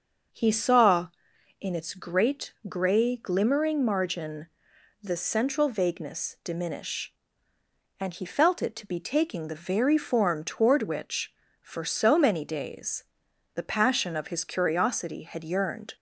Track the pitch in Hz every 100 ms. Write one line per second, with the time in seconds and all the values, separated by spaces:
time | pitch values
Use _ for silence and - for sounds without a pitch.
0 | _ _ _ - 226 220 - 254 220 175
1 | 175 _ _ _ _ _ 196 170 - 185
2 | 175 180 233 277 - _ 185 180 180 208
3 | 240 247 - 180 220 285 311 302 247 190
4 | 185 180 156 151 170 _ _ _ _ _
5 | 202 170 - 220 262 - 294 214 180 170
6 | 156 - - - - 170 175 - - -
7 | - _ _ _ _ _ _ _ _ _
8 | 190 - 180 - 330 349 175 - - 175
9 | - 285 320 208 160 156 170 196 262 302
10 | - 240 190 156 160 - 226 277 190 151
11 | - - - _ _ _ - 165 165 -
12 | 220 330 269 180 147 156 127 - - -
13 | _ _ _ _ _ - - 220 226 -
14 | 180 160 151 170 - - 175 165 220 -
15 | 165 151 160 165 156 185 185 - 202 -